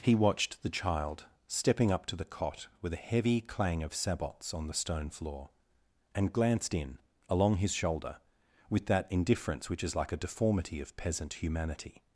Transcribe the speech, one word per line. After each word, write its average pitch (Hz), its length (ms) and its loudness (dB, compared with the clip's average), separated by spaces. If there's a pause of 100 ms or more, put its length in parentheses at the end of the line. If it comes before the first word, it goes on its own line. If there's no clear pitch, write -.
He 120 120 8
watched - 480 2
the 98 60 -2
child, 78 560 -2 (220)
stepping 120 440 2
up 90 160 0
to - 80 -6
the 87 100 -6
cot - 420 -8 (140)
with 87 100 -2
a 82 60 -4
heavy 117 420 2
clang 90 440 0
of 80 100 -6
sabots - 580 -4
on 80 140 -6
the 78 80 -8
stone 78 380 -2
floor, 71 380 -8 (680)
and 101 180 2
glanced 117 400 2
in, 69 240 -4 (320)
along 98 280 4
his 95 140 0
shoulder, 78 460 -2 (500)
with 104 200 0
that 95 240 4
indifference 90 580 0
which 87 140 -4
is 82 120 -4
like 78 160 -2
a 82 60 -2
deformity 95 600 0
of - 180 -10
peasant 82 380 -4
humanity. 80 680 -4 (140)